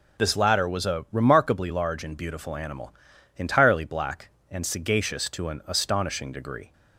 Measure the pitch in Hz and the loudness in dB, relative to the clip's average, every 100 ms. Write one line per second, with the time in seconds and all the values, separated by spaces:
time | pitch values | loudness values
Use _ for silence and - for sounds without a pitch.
0 | _ - 104 101 104 107 90 90 92 82 | _ -2 0 2 4 4 2 -2 -2 -2
1 | 80 113 120 156 147 98 90 85 85 80 | -2 2 6 6 6 -2 0 -2 -2 -4
2 | 80 76 85 80 - 73 78 67 58 _ | -8 -8 -8 -8 -8 -8 -8 -10 -12 _
3 | _ - _ - 87 - 135 85 80 80 | _ -20 _ -8 0 6 6 6 0 -4
4 | 71 80 - _ _ 92 85 95 82 107 | -4 -6 -16 _ _ -6 -6 -6 0 0
5 | - 69 - - 82 78 - 87 - 101 | 0 -6 -8 -6 -6 -6 -4 -4 0 0
6 | 87 - 67 69 64 62 - _ _ | 0 -4 -8 -10 -10 -12 -14 _ _